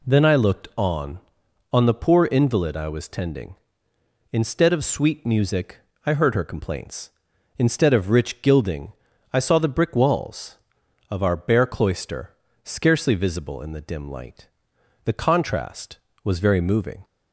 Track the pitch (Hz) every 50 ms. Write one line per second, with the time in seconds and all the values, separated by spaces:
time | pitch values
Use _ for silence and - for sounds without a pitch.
0 | - 123 131 143 151 156 151 139 110 101 95 - - - _ - 104 92 82 76
1 | 71 71 76 92 _ _ _ _ _ _ _ _ _ _ - 123 120 120 113 -
2 | - - 170 175 170 - 131 131 143 135 120 98 87 78 73 78 78 78 78 78
3 | - - - - 92 85 73 67 57 - 95 _ _ _ _ _ _ _ _ _
4 | _ _ _ _ _ _ - 117 113 - - - 170 170 175 156 139 - - -
5 | 143 156 156 - _ 120 113 107 104 - 101 92 90 - - - _ _ _ _
6 | _ 147 151 143 160 131 110 101 85 - - 76 - - 78 67 - - - -
7 | - - _ _ _ _ _ _ _ _ _ - 117 117 - - 160 147 131 107
8 | 90 95 110 123 117 - - _ - 139 135 139 107 95 82 71 71 - - _
9 | _ _ _ _ _ _ - 135 - - 170 160 156 147 127 160 165 - - 120
10 | 127 143 120 67 - - - - - - - _ _ _ _ _ _ _ _ _
11 | _ _ 104 92 98 90 87 80 - - 113 120 127 123 - - 117 98 90 -
12 | - - 71 64 62 - _ _ _ _ _ _ _ - - - - 160 160 151
13 | - 143 110 87 95 92 80 85 73 69 71 60 65 78 78 76 71 - 85 76
14 | 71 71 69 65 64 58 _ - - _ _ _ _ _ _ _ _ _ _ _
15 | _ - 113 - - 160 165 175 160 - - 82 58 - - - - _ - _
16 | _ _ _ _ _ 107 92 85 98 104 101 90 85 90 104 110 95 95 - 92
17 | - _ _ _ _ _